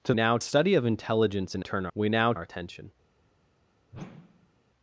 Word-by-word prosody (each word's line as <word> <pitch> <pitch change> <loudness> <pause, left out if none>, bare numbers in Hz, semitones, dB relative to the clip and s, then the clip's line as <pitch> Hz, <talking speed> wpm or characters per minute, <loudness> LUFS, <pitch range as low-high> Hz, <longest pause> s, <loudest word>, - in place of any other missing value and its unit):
To 130 - +2
now 115 0 +3
study 150 +11 +2
of 140 -9 +3
intelligence 105 -4 -1
in 95 - -6
turn 95 0 -5
we 105 0 -1
now 115 +2 +3
our 95 - -8
attention. 90 +1 -13
110 Hz, 135 wpm, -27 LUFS, 95-115 Hz, -, now